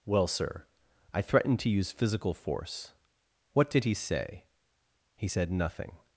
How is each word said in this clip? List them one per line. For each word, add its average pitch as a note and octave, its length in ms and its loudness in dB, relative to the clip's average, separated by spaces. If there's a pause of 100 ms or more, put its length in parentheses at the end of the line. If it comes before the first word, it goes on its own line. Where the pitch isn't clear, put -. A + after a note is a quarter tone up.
"Well, G2+ 220 4
sir, - 400 -4 (480)
I F#2+ 80 0
threatened C3 380 4
to A#2+ 100 0
use G2 220 2
physical G#2 420 -2
force." - 600 -8 (600)
"What C#3+ 160 2
did C3+ 140 2
he A2 100 0
say?" - 540 -4 (720)
"He G#2 100 -4
said F2 240 0
nothing." F2 480 -2 (200)